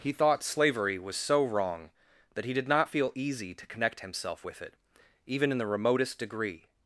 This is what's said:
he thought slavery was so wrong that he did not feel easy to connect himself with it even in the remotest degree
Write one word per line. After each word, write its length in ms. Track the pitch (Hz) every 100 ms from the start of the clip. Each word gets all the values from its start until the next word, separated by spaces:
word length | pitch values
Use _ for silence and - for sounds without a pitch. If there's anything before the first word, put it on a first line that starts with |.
he 100 | 139
thought 320 | 135 151 143
slavery 540 | - - 151 117 101 95
was 180 | 95
so 300 | 92 - 147
wrong 460 | 131 104 95 82 80 _ _ _ _
that 120 | -
he 80 | 113
did 140 | 131 131
not 220 | 147 160
feel 240 | 151 131
easy 380 | 131 139 131 95
to 140 | 87 -
connect 320 | 113 113 -
himself 460 | 95 90 90 82
with 180 | 90 -
it 140 | 80 _ _ _ _ _
even 260 | - 135 143
in 60 | 131
the 80 |
remotest 540 | 107 104 117 127 127 -
degree 480 | 110 110 107 82 _ _